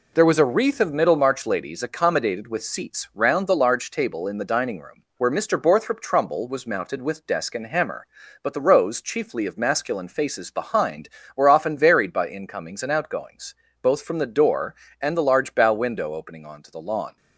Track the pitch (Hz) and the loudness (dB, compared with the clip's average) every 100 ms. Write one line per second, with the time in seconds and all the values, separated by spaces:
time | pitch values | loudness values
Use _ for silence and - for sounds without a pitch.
0 | _ - 165 156 135 127 269 - 185 143 | _ 4 4 6 4 4 0 0 -2 2
1 | 165 156 135 131 113 92 69 85 123 - | 2 4 4 2 -2 -2 -2 -10 -10 0
2 | 170 165 113 92 117 110 - - - - | 0 2 0 -4 -6 -8 -8 -10 -8 -10
3 | - 101 113 165 190 175 123 123 - - | -12 0 2 2 0 2 2 2 -2 -4
4 | 123 80 95 104 101 117 127 92 71 - | -4 -4 -6 -6 -2 -2 -2 -8 -14 -20
5 | _ _ 123 156 - 165 160 202 - 226 | _ _ 0 0 -2 0 4 4 2 -10
6 | - 160 95 76 123 131 117 98 87 131 | 0 0 0 -6 -6 -8 -6 -6 -6 -6
7 | 131 - - 85 - 117 113 165 135 67 | -6 -6 -4 -4 -4 -10 -4 -2 -2 -4
8 | - - - - 143 147 143 151 92 117 | -16 -20 -20 -8 -8 -2 6 6 4 -4
9 | - 226 220 120 101 85 120 147 - 101 | -8 -8 -6 -4 -4 -2 -2 -2 -4 -6
10 | 90 - 147 - 85 - - 214 135 76 | -6 -4 -4 -6 -8 -8 -2 -2 -2 -6
11 | 76 - - - 139 151 160 147 156 165 | -16 -20 -14 2 6 6 4 4 6 6
12 | 95 92 85 98 95 101 82 101 131 156 | 2 -2 -4 -6 -12 -12 -12 -10 -4 -4
13 | 151 82 65 _ - - _ _ 127 143 | -4 -8 -10 _ -20 -20 _ _ 0 0
14 | - 165 127 117 147 71 - - - _ | -4 -4 -2 2 2 2 -4 -10 -20 _
15 | 143 170 143 131 131 - 113 110 120 101 | -4 0 2 2 2 2 4 4 -2 -4
16 | 78 78 80 82 76 76 - 82 85 107 | -6 -6 -10 -18 -16 -18 -16 -12 -6 -4
17 | 73 _ _ | -6 _ _